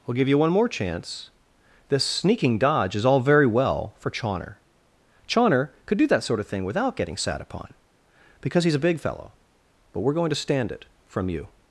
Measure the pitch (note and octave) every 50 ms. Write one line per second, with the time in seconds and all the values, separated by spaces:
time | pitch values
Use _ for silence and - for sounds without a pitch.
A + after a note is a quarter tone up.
0 | _ - A#2+ B2 C3+ C3+ C#3 C#3+ D#3 E3 F3 G3+ A#3 A#3 - - G#2+ F2+ E2 -
1 | - - - - - - _ _ _ _ _ _ _ _ _ _ _ _ C#3 C3+
2 | - - - - - F3 A#3+ A#3+ - B2+ A2+ G2+ B2+ C#3 - - G2+ F#2+ - G#2
3 | G#2+ C3 C#3 C3+ A#2+ C#3 D3 D3+ D3 B2 G#2 A#2+ C3+ G#2+ D2+ C#2+ - A2 - _
4 | - C3 - - - G#2+ G2 E2+ - - - _ _ _ _ _ _ _ _ _
5 | _ _ _ _ _ - - A3 B3 A3 D3 B2 C#3+ - - _ _ - G#3+ G3+
6 | D4+ C#4+ E3+ A#2+ - - B2 G#2 G2+ - - G2 F#2+ F#2 A2 F#3 B3+ C4 - -
7 | G2 E2 D2+ - - G2 D2+ C#2+ - _ - E2+ - - - _ _ _ _ _
8 | _ _ _ _ _ _ _ _ - C3+ - F3+ E3+ F3 D3+ C#3 C#3+ F3 F3 C#3
9 | - - A#1 - - - _ _ _ _ _ _ _ _ _ _ _ _ - G2
10 | G2 C3+ D3 E3+ E3+ D#3+ D3 - - - D3 C3+ A#2+ G2 - - - _ _ _
11 | _ _ - G#2+ F#2+ F#2 E2+ D2 - - _ _ _ _